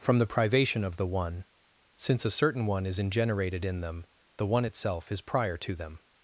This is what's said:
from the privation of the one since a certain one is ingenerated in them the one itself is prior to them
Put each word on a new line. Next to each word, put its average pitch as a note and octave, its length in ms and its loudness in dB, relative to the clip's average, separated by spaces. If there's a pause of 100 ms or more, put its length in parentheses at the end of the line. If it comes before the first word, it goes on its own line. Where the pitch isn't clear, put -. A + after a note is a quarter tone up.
from B2 160 4
the A#2+ 80 6
privation A#2 580 2
of F2+ 140 -2
the G2 80 0
one F2+ 400 -2 (500)
since - 300 0
a G#2+ 60 2
certain B2+ 340 2
one F#2+ 220 0
is F#2+ 100 -2
ingenerated G2 640 0
in F#2 180 -2
them E2 220 -8 (340)
the G#2 100 0
one A#2+ 180 2
itself G2 480 -4
is G2+ 80 -4
prior G#2 380 -2
to - 160 -6
them E2 260 -10 (240)